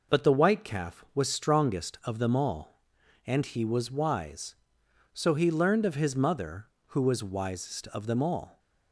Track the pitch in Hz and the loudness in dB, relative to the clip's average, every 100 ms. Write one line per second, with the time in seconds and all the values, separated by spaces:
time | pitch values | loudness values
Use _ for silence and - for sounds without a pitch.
0 | _ 143 151 135 170 208 - 101 85 - | _ 2 4 6 6 4 -2 -8 -8 -12
1 | - 139 135 - - 151 143 92 - - | -6 -4 -2 -2 2 4 4 0 -6 -8
2 | - 110 117 127 143 78 - _ _ _ | -8 -2 2 2 0 -4 -10 _ _ _
3 | _ _ - 135 139 120 110 120 120 135 | _ _ -4 -2 -2 -2 0 0 -2 -4
4 | 156 117 76 71 - _ _ _ _ _ | -2 -2 -6 -12 -16 _ _ _ _ _
5 | _ - 175 147 175 156 175 220 208 139 | _ -2 0 2 2 2 2 2 0 0
6 | 151 131 139 156 80 87 - _ _ 143 | -2 2 0 0 -6 -10 -16 _ _ 0
7 | 131 117 101 95 95 92 - - - 107 | 2 0 -4 -4 -4 -6 -10 -12 -8 -8
8 | 110 117 156 135 - _ _ _ _ | -2 0 0 -4 -8 _ _ _ _